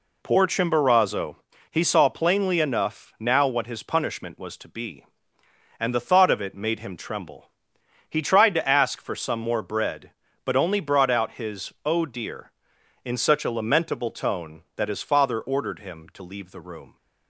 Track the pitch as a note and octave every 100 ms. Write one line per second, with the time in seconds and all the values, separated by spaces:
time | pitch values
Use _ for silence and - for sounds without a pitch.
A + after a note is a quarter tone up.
0 | _ _ - F3+ F#3 - F3 D#3+ C3+ A#2
1 | G#2 G2+ D#2+ D2+ _ _ _ D#3+ E3+ E3+
2 | C#3 - E3+ G3+ F#3+ F3 D3+ A#2 G2+ -
3 | - _ A#2 C3 C#3 A#2+ A2 A#2 - E3
4 | C3 - F2 - F2+ - E2+ A2 A#2 C#2
5 | _ _ _ _ _ _ _ _ A#2 A#2+
6 | - F#3 F#3 A#2 G2 G2 A2 A2+ A2+ F2+
7 | - G#2 D#2 C#2+ _ _ _ _ _ _
8 | _ D#3 D3 F#3+ A3 E3 C#3 C#3 C3 -
9 | - G#2+ - A2+ A2+ A#2 F#2 A2 G2+ D#2
10 | E2 _ _ _ - B2+ E3+ G3+ C#3+ C#3+
11 | C3 A#2+ A2 - A2+ G2+ - _ D3+ E3+
12 | D#3 A#2+ G2+ C#2 - _ _ _ _ _
13 | B2+ A#2+ - D3 B2+ A#2 A2 D3 E3 C3
14 | A#2+ - B2+ F#2+ D#2+ D#2 _ - G#2+ G2+
15 | - D3 C3 A2+ C3 C3+ A#2+ F2 G2 D#2+
16 | D#2+ - F2+ G2+ E2+ F#2 E2+ E2 C2+ _
17 | _ _